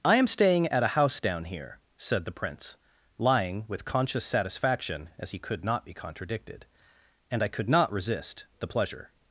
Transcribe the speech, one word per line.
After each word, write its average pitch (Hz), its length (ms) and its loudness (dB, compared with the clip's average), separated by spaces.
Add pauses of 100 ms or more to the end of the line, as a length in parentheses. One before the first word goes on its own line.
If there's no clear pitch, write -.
"I 185 120 6
am 254 120 6
staying 180 420 6
at 127 120 4
a 113 140 2
house 147 240 4
down 87 260 -2
here," 80 320 -10 (180)
said 95 300 -2
the 92 60 -8
Prince, - 440 -8 (440)
lying 110 480 2
with 104 180 -6
conscious 131 400 0
satisfaction 95 960 -2
as 101 100 -6
he 101 80 -8
could 87 260 -6
not 113 220 -2
be 85 80 -16
contradicted, - 720 -10 (640)
"and 113 140 0
I 104 40 2
could 101 220 -4
not 160 220 4
resist 98 560 -4 (140)
the 95 60 -4
pleasure." - 440 -2 (200)